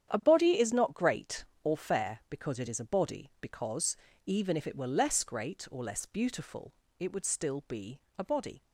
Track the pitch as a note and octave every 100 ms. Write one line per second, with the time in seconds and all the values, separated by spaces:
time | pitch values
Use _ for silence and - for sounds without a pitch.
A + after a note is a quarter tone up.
0 | _ G#3+ - D#4+ E4+ F4 A#3 B3 A#3 -
1 | E3+ A#2 - - - _ D3+ D#3 - D#3
2 | G2+ A2 _ D3 D#3 B2 A#2+ A#2 A2+ G3
3 | D#3+ G2+ - _ - - A2+ B2 - -
4 | - _ - G3 F#3+ D#3+ - C3+ B2+ D3+
5 | C#4+ - - A2+ A#2+ G3 - C3+ A#2 G2
6 | - F#3 B3 - - - - _ _ _
7 | F3+ F#3+ - - D3+ C#3 - A#2 G2 C3+
8 | _ - F#3+ D4 - - _